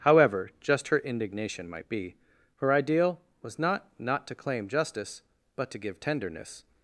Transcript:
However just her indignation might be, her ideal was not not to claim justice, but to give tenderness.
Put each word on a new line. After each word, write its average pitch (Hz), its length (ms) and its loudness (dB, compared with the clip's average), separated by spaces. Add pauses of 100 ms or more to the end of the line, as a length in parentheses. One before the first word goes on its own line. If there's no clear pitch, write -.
However 123 480 6 (100)
just - 280 0
her 151 120 2
indignation 107 680 -6
might 82 220 -12
be, 95 260 -6 (420)
her 135 140 2
ideal 160 480 2 (220)
was 117 180 -12
not 175 380 -2
not 127 300 -4
to - 80 -10
claim 113 340 -6
justice, 131 540 -4 (340)
but 127 140 -6
to 117 60 -12
give 101 220 -8
tenderness. 101 640 -6 (200)